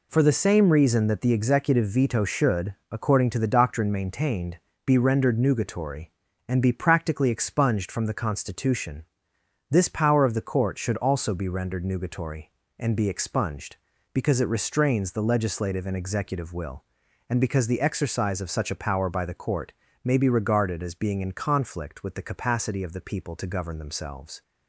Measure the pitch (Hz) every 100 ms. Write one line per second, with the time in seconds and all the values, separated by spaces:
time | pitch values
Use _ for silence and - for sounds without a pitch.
0 | _ 160 147 139 196 208 196 151 139 117
1 | 107 104 120 117 110 139 - 123 104 113
2 | 131 120 101 - 139 87 98 - _ 110
3 | - 135 123 117 110 120 123 - 104 98
4 | 95 - 151 101 87 85 _ _ - 127
5 | 127 135 131 113 135 117 101 - 76 71
6 | 82 _ _ _ - 127 127 117 - 165
7 | - 147 135 113 - - 135 107 92 -
8 | 110 107 117 101 - 87 135 123 - 76
9 | - _ _ _ _ _ _ 170 175 -
10 | 151 147 135 110 - 143 104 - - 110
11 | 127 139 - 90 95 90 92 92 92 92
12 | 87 - 80 78 - _ _ - 117 107
13 | 104 - - 139 92 71 - - _ _
14 | _ 131 135 123 101 110 - - 147 113
15 | 95 113 107 120 110 - 98 92 92 95
16 | 90 104 95 87 85 87 78 67 _ _
17 | _ _ _ 120 123 139 113 123 143 -
18 | 143 - 104 95 92 - - 95 - 95
19 | 92 90 87 87 - 92 - _ _ _
20 | 123 131 131 120 104 107 98 85 87 -
21 | 107 98 95 - - 143 123 87 73 -
22 | 95 - - 101 123 117 - 98 90 90
23 | - 98 87 85 92 92 85 80 73 -
24 | 76 69 73 - _ _